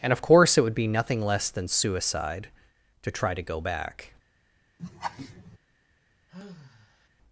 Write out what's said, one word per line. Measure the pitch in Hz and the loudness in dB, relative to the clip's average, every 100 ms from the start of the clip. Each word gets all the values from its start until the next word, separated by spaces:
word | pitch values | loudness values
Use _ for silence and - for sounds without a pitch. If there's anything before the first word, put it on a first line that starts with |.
And | 127 | 0
of | 123 | -2
course | - 165 175 - | 8 8 8 6
it | |
would | 113 | 2
be | 113 113 | 0 0
nothing | 110 - 120 | 0 0 -2
less | 104 101 - | 0 -2 -2
than | - 90 | -6 -4
suicide | - 110 92 - 78 76 87 107 - _ _ _ _ | -2 0 -2 -2 -4 -6 -8 -12 -20 _ _ _ _
to | - | -10
try | - 98 | -4 -4
to | 90 | -4
go | 85 80 | -6 -6
back. | 85 80 - - - - _ _ _ _ _ _ 170 - - - 135 - - - _ _ _ _ _ _ _ 180 202 165 131 110 104 _ _ _ _ | -4 -6 -8 -12 -20 -20 _ _ _ _ _ _ -18 -10 -12 -12 -18 -20 -20 -20 _ _ _ _ _ _ _ -20 -18 -20 -20 -20 -20 _ _ _ _